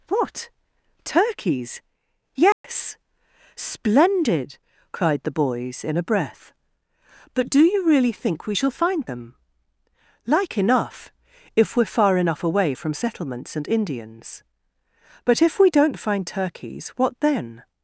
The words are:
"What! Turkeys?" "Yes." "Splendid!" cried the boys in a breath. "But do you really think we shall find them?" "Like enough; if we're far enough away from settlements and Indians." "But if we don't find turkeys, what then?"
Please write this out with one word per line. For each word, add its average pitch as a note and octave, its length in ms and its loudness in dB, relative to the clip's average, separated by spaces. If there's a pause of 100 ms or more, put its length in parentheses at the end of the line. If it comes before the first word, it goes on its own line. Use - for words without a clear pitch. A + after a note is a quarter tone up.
"What! - 420 -4 (540)
Turkeys?" G3 760 0 (520)
"Yes." - 640 0 (580)
"Splendid!" B3 1000 0 (340)
cried D#3 320 0
the C#3+ 140 -4
boys B2+ 460 -2
in D3+ 120 -4
a F3 80 0
breath. F#3 500 -4 (800)
"But B3 160 -2
do C#4 120 4
you F#4 240 4
really C4+ 260 4
think - 360 -4
we G#3+ 80 -2
shall C4+ 180 0
find E4+ 340 -2
them?" B2 320 -12 (920)
"Like D#4 320 0
enough; G3 520 0 (460)
if - 200 2
we're A#3 160 0
far G3 260 4
enough F3 260 0
away E3+ 300 0
from D3+ 220 -6
settlements C#3 600 -8
and D3+ 140 -6
Indians." A#2+ 760 -6 (840)
"But B3 160 2
if E4 200 2
we F#4+ 100 8
don't C#4+ 280 2
find G3+ 280 -4
turkeys, D#3 640 -8
what B3+ 300 -2
then?" C#3 420 -2 (200)